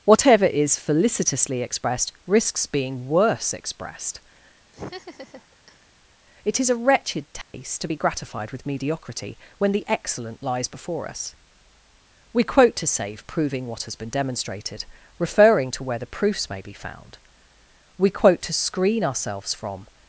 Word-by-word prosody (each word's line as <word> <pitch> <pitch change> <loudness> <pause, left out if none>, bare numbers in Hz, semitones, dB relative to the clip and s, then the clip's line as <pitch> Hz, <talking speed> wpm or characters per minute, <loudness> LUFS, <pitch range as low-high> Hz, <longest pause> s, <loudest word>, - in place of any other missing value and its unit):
Whatever 220 -1 +8
is 145 -4 +3
felicitously 150 - +2
expressed 125 +1 -2
risks 220 +4 +3
being 130 -3 -4
worse 185 +10 +2
expressed: - - -7 2.2
it 210 +4 0
is 260 - +2
a 250 - +3
wretched 265 +3 +1
taste - - -8
to 180 - -4
be 160 -3 -4
gratified 120 -10 -4
with 130 - -12
mediocrity 140 -2 -6 0.2
when 200 -1 +1
the 205 - -1
excellent 120 - -4
lies 125 -3 -3
before - - -8
us. - - -8 1.0
We 240 0 +2
quote 255 -4 +6
to 165 - -3
save 105 -6 -2
proving 140 -5 -3
what 115 -1 -6
has 115 - -9
been 110 +1 -10
demonstrated, 125 -6 -4 0.3
referring 190 - +6
to 135 - -6
where 125 -3 -4
the 125 - -10
proofs 205 +9 -1
may 95 -1 -9
be 100 - -16
found. - - -15 0.8
We 195 +1 +3
quote 185 -3 +5
to 165 - -5
screen 195 +6 +1
ourselves 105 -9 -2
from 100 -1 -10
145 Hz, 140 wpm, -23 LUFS, 125-205 Hz, 2.2 s, Whatever